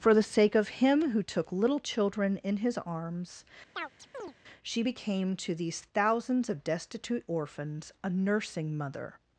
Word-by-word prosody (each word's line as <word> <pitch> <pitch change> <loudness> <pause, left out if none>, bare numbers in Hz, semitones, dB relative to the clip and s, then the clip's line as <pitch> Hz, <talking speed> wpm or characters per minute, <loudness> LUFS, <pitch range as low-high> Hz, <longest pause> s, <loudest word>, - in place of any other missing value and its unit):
For 225 -1 +8
the 220 - +8
sake 210 0 +5
of 215 -1 +3
Him 280 +4 +5
who 220 -2 +2
took 170 -2 -3
little 235 +10 +3
children 200 -5 0
in 200 +2 0
His 240 +3 0
arms, 170 +1 -7 1.2
she 230 - -1
became 200 -6 -1
to 180 0 -3
these 165 0 -4
thousands 230 +4 +3
of 145 - -4
destitute 210 +9 -3
orphans 150 -1 -5
a 195 - -3
nursing 185 -5 -1
mother. 140 -2 -8
200 Hz, 145 wpm, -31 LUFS, 170-225 Hz, 1.2 s, For